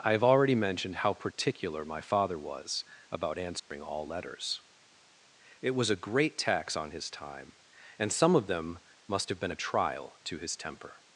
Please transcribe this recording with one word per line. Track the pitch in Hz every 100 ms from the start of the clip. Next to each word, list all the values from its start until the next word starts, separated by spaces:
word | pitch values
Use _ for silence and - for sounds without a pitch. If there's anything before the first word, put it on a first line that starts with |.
I | 113
have | 110
already | 120 135 139
mentioned | 120 101 90 95 87
how | 104
particular | 95 101 - - - 92 78
my | 76 80
father | - 104 95 85
was | 73 69 67 - - - -
about | 82 82 80
answering | 90 87 _ 73
all | 76 76 76
letters. | 85 - - - - - _ _ - _ _ _ _ - -
It | 127
was | 131 110
a | 98
great | 101 123 151 -
tax | - 90 76 -
on | 78
his | 78 -
time, | - 73 69 69 - _ - - -
and | 107
some | - 165 170
of | 98
them | 85 82 87 - - -
must | 98 -
have | 92
been | 92
a |
trial | 80 - 110 85 67 - -
to | - 80
his | 82
temper. | - 80 69 - - -